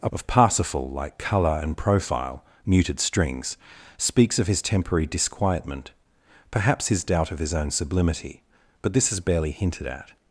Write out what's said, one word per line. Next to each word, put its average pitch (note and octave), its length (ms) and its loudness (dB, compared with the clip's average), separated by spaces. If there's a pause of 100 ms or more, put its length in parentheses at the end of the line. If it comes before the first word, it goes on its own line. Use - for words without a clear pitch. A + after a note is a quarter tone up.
A - 100 -2
of - 140 -8
"Parsifal" F2+ 640 4
like C#2 260 -8
color D#2+ 460 2
and D#2 160 -4
profile C2+ 680 0 (220)
(muted F2+ 320 4
strings) C2 580 -2 (400)
speaks - 440 2
of F#2+ 80 2
his G2+ 140 0
temporary F2 440 0
disquietment D#2 880 -4 (580)
perhaps A2+ 380 0
his G2 160 0
doubt E2+ 260 0
of D#2 100 -10
his D#2+ 140 -4
own D2+ 160 -2
sublimity; E2 720 -2 (400)
but G#2 100 -2
this B2+ 200 2
is F#2+ 80 -4
barely E2 320 0
hinted F2 340 -2
at. B1+ 240 -10 (200)